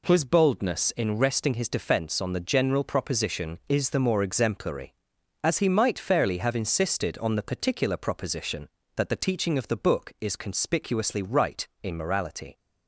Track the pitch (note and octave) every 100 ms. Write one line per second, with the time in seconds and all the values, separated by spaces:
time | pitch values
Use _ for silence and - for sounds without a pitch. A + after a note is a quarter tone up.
0 | - F3 C3 E3+ D#3+ A2 F#2+ E2 - -
1 | A2 G#2+ C3+ - D3 A#2 A#2+ A#2 - A2+
2 | E2 - F#2 F2+ F2 C3 C3 C3+ C#3 C3+
3 | - A#2+ G#2 - D#2+ E2+ _ C#3+ C3+ C#3
4 | B2+ G#2+ G2 - A2+ G2+ F2+ C#2 C2 _
5 | _ _ _ _ D#3+ - G3 F#3+ B3 -
6 | - F3 A2+ F2+ A#2+ A#2 G#2+ - - -
7 | F2+ - A2+ G#2+ - - - - A2+ F2
8 | - F#2 F2+ D#2+ - D2+ D2 _ _ -
9 | G2+ A#2 - F3+ - C#3+ - A2+ F#3 -
10 | - - G#2+ - G#2 - - E3 - A2+
11 | - G#2+ F#2+ C3+ F2+ - - _ G2 E2
12 | E2 G2 E2 - C#2 - _ _